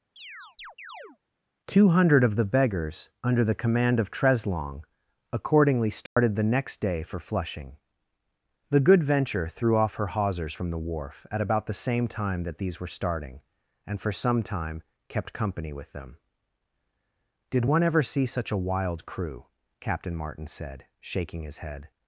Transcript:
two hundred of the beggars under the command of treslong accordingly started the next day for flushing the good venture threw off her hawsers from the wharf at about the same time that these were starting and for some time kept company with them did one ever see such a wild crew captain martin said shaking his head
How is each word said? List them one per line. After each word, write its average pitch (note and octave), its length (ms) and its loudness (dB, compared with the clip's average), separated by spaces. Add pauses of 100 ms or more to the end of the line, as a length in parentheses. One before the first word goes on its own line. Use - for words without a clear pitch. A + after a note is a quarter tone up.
(1600)
two G3+ 240 6
hundred D#3+ 340 6
of A2 120 2
the A2 100 2
beggars G2+ 640 0 (140)
under B2 200 2
the G#2+ 120 2
command A#2+ 440 2
of G#2+ 120 -2
treslong F2 680 0 (500)
accordingly C3 580 2
started A2+ 460 0
the G#2+ 80 0
next A#2+ 380 0
day F2 220 -2
for F2+ 160 -8
flushing D2 580 -6 (920)
the C#3+ 120 6
good F3 200 8
venture C3+ 460 0
threw A2+ 300 2
off A2 180 2
her G#2 120 -2
hawsers F2 460 0
from F2 200 -4
the E2 80 -2
wharf D#2+ 520 -6
at G#2 120 -2
about G#2+ 240 0
the G#2 80 -4
same A#2+ 340 0
time F#2+ 360 -2
that E2+ 140 -6
these F2+ 220 -4
were F2+ 60 -6
starting D2+ 540 -4 (460)
and G2+ 140 -4
for G#2+ 100 0
some A#2+ 320 2
time E2 400 -4 (260)
kept - 260 -6
company E2 380 -4
with C#2 200 -12
them C2+ 240 -12 (1300)
did B2 160 2
one D3+ 180 4
ever D#3+ 220 2
see C3+ 200 0
such - 280 -4
a G2 100 0
wild F#2 420 -2
crew D2+ 420 -8 (340)
captain F2 340 -4
martin D#2 320 -6
said C#2 380 -8 (160)
shaking E2+ 420 -6
his D2 160 -10
head D2+ 300 -10 (200)